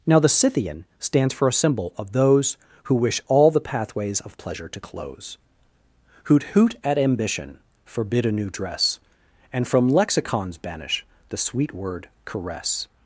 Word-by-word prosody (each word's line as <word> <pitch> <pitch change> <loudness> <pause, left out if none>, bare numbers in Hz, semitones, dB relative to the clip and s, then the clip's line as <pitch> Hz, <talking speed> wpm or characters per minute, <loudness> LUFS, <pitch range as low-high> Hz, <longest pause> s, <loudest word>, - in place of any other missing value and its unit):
Now, 160 -1 +6
the 155 0 +4
Scythian 95 - +3
stands 135 -3 +1
for 135 - +1
a 130 - 0
symbol 125 - +1
of 105 -2 -10
those 135 +2 +3 0.3
Who 135 - +1
wish 120 -1 0
all 145 +4 +6
the 150 -1 +1
pathways 105 -2 -4
of - - -19
pleasure - - -10
to - - -12
close; - - -13 0.9
Who'd 145 +6 +2
hoot 225 +2 +5
at 145 +1 0
ambition, 115 - -1 0.3
forbid 120 +1 -3
a 115 - +1
new 105 -1 -3
dress, - - -1 0.5
And 125 -1 -2
from 125 -1 +3
lexicons 130 - 0
banish - - -6 0.2
the - - -9
sweet 140 +5 0
word, 90 -1 -10 0.2
caress. - - -4
130 Hz, 155 wpm, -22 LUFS, 105-145 Hz, 0.9 s, Now